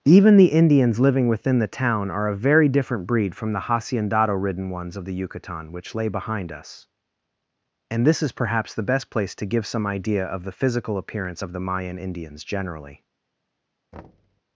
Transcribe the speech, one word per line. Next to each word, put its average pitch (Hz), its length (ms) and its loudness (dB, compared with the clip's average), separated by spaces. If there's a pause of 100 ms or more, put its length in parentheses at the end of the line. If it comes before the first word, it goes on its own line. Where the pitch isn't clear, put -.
Even 196 300 10
the 190 160 8
Indians 143 480 4
living 131 280 2
within 120 320 0
the 110 80 2
town 110 420 -2
are 101 180 -4
a 104 80 -2
very 143 320 4
different 127 380 -2
breed 107 300 0
from 110 160 -4
the 101 100 -4
haciendado 110 720 0
ridden 95 380 -2
ones 87 260 -8
of 92 80 -10
the 95 80 -6
Yucatan 87 580 -8
which 90 220 -12
lay 110 140 -2
behind 101 440 -6
us. - 360 -18 (1040)
And 117 140 0
this 156 180 2
is 135 80 -2
perhaps 113 420 -4
the 113 100 -6
best 127 280 -4
place 101 240 -4
to - 100 -6
give 113 220 -2
some 110 180 -4
idea 101 400 -2
of 87 180 -8
the 92 100 -8
physical 117 440 -2
appearance 92 460 -8
of 87 100 -10
the 92 80 -6
Mayan 92 380 -6
Indians 85 480 -10
generally. 80 580 -8 (1500)